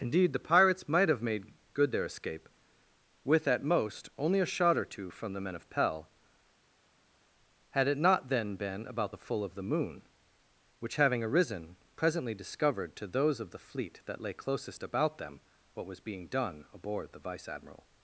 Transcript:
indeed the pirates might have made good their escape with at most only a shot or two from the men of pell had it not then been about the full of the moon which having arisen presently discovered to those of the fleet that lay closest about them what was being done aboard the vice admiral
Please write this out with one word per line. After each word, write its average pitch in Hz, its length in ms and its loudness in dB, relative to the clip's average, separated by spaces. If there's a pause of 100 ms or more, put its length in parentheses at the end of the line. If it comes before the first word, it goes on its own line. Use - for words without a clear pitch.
indeed 151 320 4
the - 160 -4
pirates 185 400 6
might 175 200 4
have 123 120 2
made 107 320 -2 (220)
good 143 160 4
their 101 140 0
escape - 440 -8 (720)
with 151 240 4
at 127 160 2
most 135 540 0
only 175 220 2
a 190 80 2
shot 175 280 4
or 110 100 0
two 92 260 -8
from 98 240 -8
the 98 80 -4
men 95 160 -6
of - 120 -14
pell 82 400 0 (1600)
had 135 160 2
it 139 100 0
not 165 320 4
then 110 260 0
been 98 300 -4
about 107 300 -4
the 98 60 -12
full 107 260 -2
of 92 100 -6
the 98 80 -8
moon 107 460 -4 (720)
which - 160 -6
having 123 260 4
arisen 110 540 0 (180)
presently 127 400 0
discovered 98 640 -2
to 104 100 -8
those 131 340 0
of 95 100 -6
the - 80 -14
fleet - 480 -8
that - 160 -8
lay 107 100 -4
closest - 500 -6
about 143 360 -2
them 71 220 -10 (340)
what 98 120 -8
was 92 140 -10
being 92 280 -10
done 90 440 -4
aboard 98 400 -8
the 76 80 -18
vice 90 260 -8
admiral 76 380 -12 (200)